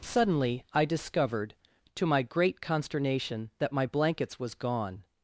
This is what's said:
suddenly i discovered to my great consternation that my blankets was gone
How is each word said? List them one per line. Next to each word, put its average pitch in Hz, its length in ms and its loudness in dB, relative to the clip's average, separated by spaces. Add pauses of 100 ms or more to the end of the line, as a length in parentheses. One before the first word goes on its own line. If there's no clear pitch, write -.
suddenly 143 720 2
i 151 120 4
discovered 127 680 -2 (400)
to 190 100 0
my 143 160 4
great 175 380 0
consternation 135 1000 -2
that 147 120 0
my 135 140 0
blankets 147 560 0
was 120 140 -6
gone 107 500 -4 (200)